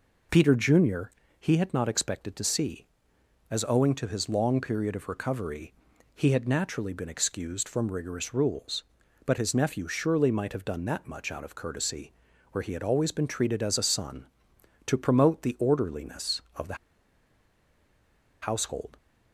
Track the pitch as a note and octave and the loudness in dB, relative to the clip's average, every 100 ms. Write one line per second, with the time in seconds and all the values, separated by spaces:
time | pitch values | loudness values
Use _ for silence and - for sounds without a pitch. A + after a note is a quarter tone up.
0 | _ _ _ E3+ D3 B2 A2+ D#3+ D3 F2+ | _ _ _ 6 8 6 6 6 6 0
1 | F#2+ _ _ _ - D#3+ F#3 C#3 A2+ A2 | -8 _ _ _ 2 2 2 0 0 0
2 | - F#2+ G#2 - G2+ - A2 - _ _ | -2 -4 -6 -4 -2 -2 -2 -6 _ _
3 | _ _ _ _ _ A2+ A2 B2 C#3 C3+ | _ _ _ _ _ -4 2 4 4 2
4 | G#2+ G#2 - G#2+ A#2 C3 C3 G#2+ G#2 G2 | -4 -4 0 0 2 0 0 -2 -2 -4
5 | - A2+ C3 C3 F2 D2 D#2 _ _ _ | -8 -6 -4 -4 -6 -8 -12 _ _ _
6 | _ - C#3+ C3+ A#2+ C#3+ F#3+ - G2+ F2+ | _ 0 2 2 2 0 -2 -4 -6 -6
7 | E2+ E2+ - - E2+ F2 - A#2+ A2 F#2 | -8 -2 -4 -2 -6 -6 -4 -2 -2 -2
8 | F2 F2 - B2 C#3+ D#2 - - _ _ | -6 -8 -4 0 0 -2 -8 -10 _ _
9 | _ _ - B2+ A2 B2 D3 - E2 - | _ _ -2 0 0 0 0 -2 -6 -4
10 | D#3+ D#3+ C#3 G#2+ G2+ G2+ F#2+ F2 F#2 D3+ | 0 4 4 2 -2 -6 -6 -4 -4 -6
11 | - - - D2 C#2+ - E2 D#2 - D2 | -8 -12 -10 -10 -12 -10 -10 -4 -6 -6
12 | - _ _ _ _ G2 F#2 E2+ G2 C3+ | -14 _ _ _ _ -6 -4 -4 0 0
13 | D#3 - D3 - A#2+ A2+ G#2+ - - - | 0 -2 -4 0 0 2 0 0 0 -2
14 | D2+ C2 - _ _ _ _ _ - C3 | -4 -12 -16 _ _ _ _ _ -2 0
15 | - B2+ D3 D#3+ B2+ - A#2+ D3 F#2 D2 | 4 6 6 4 -4 0 2 2 0 -4
16 | - - - - _ - F2 - _ _ | -10 -10 -6 -6 _ -12 -10 -10 _ _
17 | _ _ _ _ _ _ _ _ _ _ | _ _ _ _ _ _ _ _ _ _
18 | _ _ _ _ - A2 - - - - | _ _ _ _ -4 -4 -4 -6 -10 -18
19 | _ _ _ | _ _ _